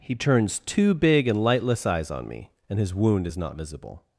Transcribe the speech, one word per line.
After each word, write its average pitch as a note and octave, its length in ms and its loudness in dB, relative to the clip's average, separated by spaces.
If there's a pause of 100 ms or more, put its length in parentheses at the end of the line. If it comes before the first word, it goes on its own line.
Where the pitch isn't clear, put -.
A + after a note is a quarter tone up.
He C3 120 -4
turns A#2+ 420 2
two G3+ 380 2
big D3+ 320 2
and G#2+ 160 0
lightless A#2+ 420 0
eyes E2+ 240 -2
on B1+ 180 -8
me, A1+ 220 -12 (180)
and G#2 120 -2
his F#2+ 140 0
wound G2 340 2
is E2+ 120 -6
not D2+ 200 -6
visible. D2+ 480 -12 (120)